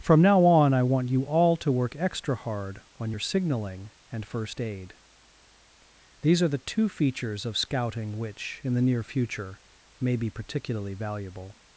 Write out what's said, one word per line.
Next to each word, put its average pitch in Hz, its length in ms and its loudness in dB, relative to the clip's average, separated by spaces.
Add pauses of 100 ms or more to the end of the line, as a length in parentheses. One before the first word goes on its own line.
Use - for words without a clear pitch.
"From 156 180 8
now 185 260 8
on 156 280 6
I 131 80 4
want 127 300 2
you 131 140 2
all 165 320 2
to 151 140 0
work 123 240 0
extra 151 400 -4
hard 101 460 -8 (180)
on 113 120 -4
your 110 100 -6
signaling 107 720 -4 (220)
and 110 120 -6
first 113 360 -6
aid. 98 340 -8 (1300)
These 165 200 2
are 175 60 2
the 139 120 -2
two - 280 -2
features 123 580 -4
of 110 120 -6
scouting 113 600 -4
which, - 460 -10
in 127 120 0
the 123 60 2
near 127 220 2
future, 107 560 -6 (400)
may 123 160 0
be 113 140 -2
particularly 107 640 -6
valuable. 98 640 -10 (180)